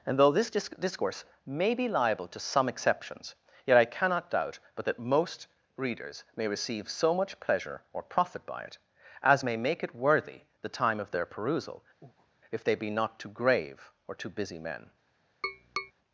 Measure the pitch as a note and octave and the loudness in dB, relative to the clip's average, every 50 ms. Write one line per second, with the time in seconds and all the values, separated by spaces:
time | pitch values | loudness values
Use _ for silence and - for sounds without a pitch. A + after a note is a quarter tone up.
0 | _ - B2+ C3+ C#3+ C#3+ D3 F#3 A#3 - - G3+ - - - - E3+ F#3 - - | _ 0 4 6 6 6 6 4 0 2 -2 -4 -4 -4 -8 -6 -6 -6 -2 -2
1 | G#2 F#2+ - - - - - _ _ C3 C3+ D3+ F#3 A3 A#3+ A#3 B3+ A#3+ F#3+ D3 | -4 -4 -4 -6 -16 -20 -20 _ _ -8 -4 0 0 0 0 0 -2 0 2 2
2 | B2 A2+ G#2+ - F2+ - - G#2 - - - C#3+ B2+ B2+ A#2 - - B2+ G#2 - | 2 2 2 0 -4 -10 -10 -10 -10 0 2 2 2 2 -2 0 2 2 2 2
3 | - - - - - - - _ _ _ _ - _ - B2+ A#2+ A#2 A#2 - - | -4 -14 -14 -14 -14 -18 -18 _ _ _ _ -10 _ 8 8 8 8 6 2 -2
4 | F#3+ F#3 F3+ F3 - - - F#2 D2+ D2 - - _ - _ - - A2 - - | 0 0 0 -2 -2 -2 -2 -2 -2 -2 -8 -12 _ -14 _ -6 -4 -4 -4 -4
5 | A2+ B2 C3+ D3+ E3+ E3+ - - - _ _ _ _ _ _ - C3+ B2+ A2+ - | -2 2 2 2 2 0 -6 -14 -16 _ _ _ _ _ _ -6 -4 -4 -4 -6
6 | - D2 D2 - - _ _ - A2 G#2 G#2 G2+ - - A#2 G#2 G2+ - - - | -10 -14 -14 -16 -18 _ _ -4 -2 -2 -2 -4 -4 -6 -6 -6 -6 -8 -4 0
7 | - D#3+ E3+ F#3 G3 - - _ - - G#2+ F#2 - D2+ C#2 - _ _ - F2 | 2 2 2 2 -2 -4 -6 _ 0 0 0 0 0 -6 -12 -12 _ _ -10 -10
8 | - _ - F3+ F3+ - - - _ - B1+ A#1+ - - - - _ _ _ _ | -10 _ 0 0 0 0 -4 -14 _ -10 -10 -10 -10 -12 -16 -20 _ _ _ _
9 | - - - - - B2+ C#3+ B2+ C3 B2 A#2 A2+ A#2 C#3 E3+ - - - - A#2 | -20 -20 -18 0 6 6 6 6 4 -2 -2 0 0 -2 -2 -2 -6 -8 -6 0
10 | B2 C#3+ D3+ C3 - - C2 - _ _ _ _ - G#2 - - C3 A2+ A2 G#2+ | 4 4 4 4 2 -4 -16 -18 _ _ _ _ -10 -10 -2 0 0 0 0 0
11 | G2+ - - F2 F2 - - - G#2 B2+ D#3+ C#3+ - - - - _ _ _ _ | -4 -4 -2 -4 -4 -4 -6 -4 -2 -2 -2 -2 -4 -6 -14 -14 _ _ _ _
12 | - B2+ _ _ _ _ _ _ _ _ - A2 - A#2+ A2 - A2 G#2+ G#2 A2 | -20 -20 _ _ _ _ _ _ _ _ -8 -2 0 0 0 0 -2 -2 0 0
13 | A2+ G#2+ - - - G#2+ G#2 - B2 C3 B2+ G#2 D#2 C#2+ C2+ - - - _ _ | -2 -2 -4 -10 -14 -14 -8 0 4 4 4 4 0 -6 -12 -18 -20 -20 _ _
14 | _ - G2 - - F2+ F2 - G2+ F2+ F#2 E2 D#2+ D#2+ C#2+ A1+ A1 - _ _ | _ -14 -12 -10 -10 -8 -6 -6 -6 -6 -6 -10 -10 -10 -10 -10 -14 -20 _ _
15 | _ _ _ _ _ _ _ _ - C6+ C6+ - _ _ _ C6+ C6+ C6+ _ _ | _ _ _ _ _ _ _ _ -10 -10 -10 -14 _ _ _ -10 -10 -10 _ _
16 | _ _ | _ _